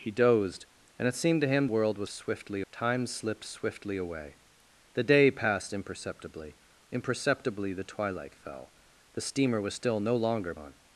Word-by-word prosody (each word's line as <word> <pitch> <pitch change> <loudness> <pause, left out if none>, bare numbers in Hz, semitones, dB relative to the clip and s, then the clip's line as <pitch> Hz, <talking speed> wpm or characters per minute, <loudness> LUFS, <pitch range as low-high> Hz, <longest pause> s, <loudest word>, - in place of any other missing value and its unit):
He 115 - -6
dozed, 110 -5 +4 0.3
and 125 - +1
it 125 - +1
seemed 160 +6 +3
to 145 - +4
him 140 +1 +4
world 110 -4 +2
was 100 -2 -6
swiftly. 100 -1 -5
Time 120 +1 0
slipped 110 -2 -5
swiftly 100 -1 -5
away. 80 -5 -8 0.6
The 125 - +1
day 145 -1 +9
passed 110 -2 -1
imperceptibly; 80 -5 -10 0.3
imperceptibly 100 -2 -1
the 95 +1 -7
twilight 95 -9 -5
fell... - - -15 0.4
The - - -6
steamer 130 -6 +1
was 100 0 -3
still 120 -4 0
no 115 +4 +1
longer 115 -7 0
on. 75 -3 -16
110 Hz, 160 wpm, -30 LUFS, 95-125 Hz, 0.6 s, day